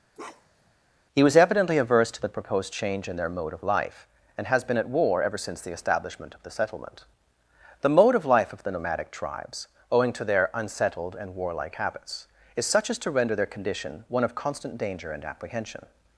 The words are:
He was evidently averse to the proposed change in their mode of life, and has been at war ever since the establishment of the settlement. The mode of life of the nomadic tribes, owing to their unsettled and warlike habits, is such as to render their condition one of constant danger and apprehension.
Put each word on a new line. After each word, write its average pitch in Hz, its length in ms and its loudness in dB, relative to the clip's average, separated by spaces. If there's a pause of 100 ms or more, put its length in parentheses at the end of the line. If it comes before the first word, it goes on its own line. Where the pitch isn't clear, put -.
(1160)
He 139 80 8
was 143 120 6
evidently 175 420 6
averse 117 340 4
to - 100 -10
the 107 80 -4
proposed 98 420 -2
change 98 360 -4
in 92 80 -6
their 87 140 -2
mode 85 240 -4
of 87 100 -12
life, 95 440 -2 (300)
and 104 80 -6
has 127 180 2
been 120 140 0
at 107 100 0
war 120 360 2
ever 101 140 -2
since 87 220 -8
the 90 120 -10
establishment 85 640 -4
of - 100 -20
the 87 80 -14
settlement. - 520 -6 (760)
The 139 80 2
mode 208 260 8
of 165 100 0
life 117 280 4
of - 100 -18
the 101 80 -4
nomadic 82 380 -4
tribes, - 580 -10 (240)
owing 123 220 2
to 123 100 -8
their 98 300 4
unsettled 98 640 -4
and 92 160 -10
warlike 85 420 -6
habits, - 520 -8 (300)
is 120 100 -2
such - 240 2
as 233 100 -4
to 175 120 -4
render 117 240 2
their 98 120 0
condition 95 600 -8
one 123 160 0
of 113 120 -2
constant - 420 -6
danger 87 340 -6
and 73 120 -8
apprehension. 90 640 -10 (320)